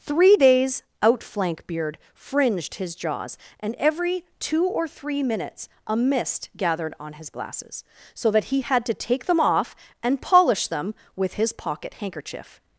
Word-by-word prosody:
Three 360 +7 +7
days' 260 -5 +5 0.2
outflank 205 -7 +1
beard 160 -3 -4 0.2
fringed 245 - 0
his 180 -3 -6
jaws - - -5 0.2
and 215 +2 -5
every 350 +5 0
two 320 +3 +1
or 350 -3 -1
three 285 -1 -5
minutes 230 -5 -4 0.2
a 215 - -1
mist 255 +2 0
gathered 165 -4 -1
on 150 0 -11
his 155 0 -11
glasses - - -9 0.3
so 225 -3 +1
that 215 -1 +3
he 270 0 0
had 250 -2 +1
to 230 - 0
take 245 +4 -2
them 345 -3 +3
off - - +2 0.3
and 250 +3 0
polish 360 - +5
them 165 +7 -4 0.2
with 190 -1 -1
his 220 +2 +1
pocket 150 - -7
handkerchief. 185 -8 -9
235 Hz, 160 wpm, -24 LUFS, 185-285 Hz, 0.3 s, Three